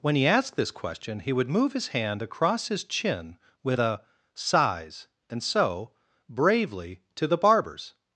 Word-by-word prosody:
When 150 0 +1
he 140 0 +4
asked 260 - +3
this - - -1
question 110 -2 -9
he 135 - -4
would 130 -1 0
move 250 - +2
his 265 -5 -3
hand 110 -5 -2
across 165 - -1
his 200 -4 -3
chin 85 - -3 0.3
with 130 -2 0
a 110 -3 0 0.3
sighs, 80 -2 0 0.2
and 120 -1 -7
so, - - 0 0.4
bravely 115 - 0
to 155 - -1
the 170 +2 +2
barber's. 210 +5 +3
135 Hz, 160 wpm, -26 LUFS, -, 0.4 s, he